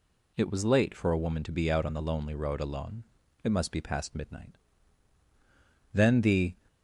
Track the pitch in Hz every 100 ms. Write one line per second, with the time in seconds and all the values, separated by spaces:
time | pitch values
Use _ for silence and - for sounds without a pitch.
0 | _ _ _ - 104 95 107 135 101 -
1 | 87 82 82 80 78 82 82 80 78 78
2 | 78 80 73 76 73 71 73 71 82 110
3 | - _ _ _ 120 101 82 82 - 71
4 | - - 76 - - _ _ _ _ _
5 | _ _ _ _ _ _ _ _ _ 98
6 | 110 123 107 95 90 - _ _